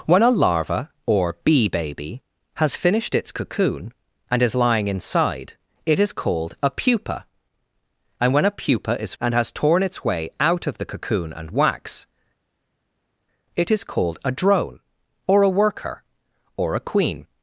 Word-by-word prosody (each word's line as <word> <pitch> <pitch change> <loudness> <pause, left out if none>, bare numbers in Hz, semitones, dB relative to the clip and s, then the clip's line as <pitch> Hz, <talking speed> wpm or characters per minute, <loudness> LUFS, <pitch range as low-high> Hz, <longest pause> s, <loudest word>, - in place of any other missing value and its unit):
When 180 +6 +6
a 245 - +7
Larva, 120 - +1 0.2
or 90 -6 +1
Bee 135 -9 +4
baby, 80 - -6 0.3
has 155 -3 +2
finished 210 +6 +1
its - - 0
cocoon, - - -3 0.4
and 125 0 +2
is 125 0 +3
lying 120 -4 +2
inside, 95 -3 0 0.3
it 155 +1 +3
is 205 +1 +4
called 80 - -3
a 140 - +3
Pupa, 235 - -1 0.9
and 125 +1 +3
when 145 +6 +4
a 200 - +4
Pupa 205 - -1
is - - -2
and 120 0 0
has 120 -1 +2
torn 165 +5 +3
its 190 -1 -3
way 80 -2 -2
out 170 +3 +2
of 150 - -4
the - - -5
cocoon 85 -8 -4
and 80 0 -11
wax, - - +1 1.5
it 175 +5 0
is 215 -2 +3
called 85 -1 -2
a 130 - +1
Drone, 190 +10 +1 0.5
or 200 +1 +6
a 200 - +5
Worker, 205 +3 -1 0.5
or - - -1
a - - -1
Queen. - - -1
135 Hz, 160 wpm, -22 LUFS, -, 1.5 s, a